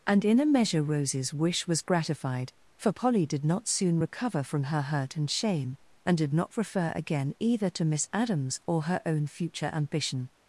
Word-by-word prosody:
And 200 0 +5
in 220 +4 +7
a 290 - +3
measure 225 - +4
Rose's 140 -3 -1
wish 165 +5 +1
was 165 -4 +2
gratified, 140 -8 -2 0.2
for 220 - +1
Polly 220 -1 +2
did 145 0 -4
not 180 +9 0
soon 180 -6 +3
recover 165 - -1
from 140 +1 -2
her 150 +1 -1
hurt 140 +1 -3
and 145 -2 -1
shame 145 - 0 0.3
and 180 0 +4
did 155 -3 0
not 170 +8 0
refer 190 -6 -1
again 150 -3 -2
either 225 -3 +2
to 170 - -2
Miss 150 -1 +1
Adams 190 - -1
or 165 -2 +1
her 180 +3 -1
own 155 -2 0
future 160 -1 -5
ambition. 145 -4 -2
160 Hz, 190 wpm, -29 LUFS, 145-190 Hz, 0.3 s, in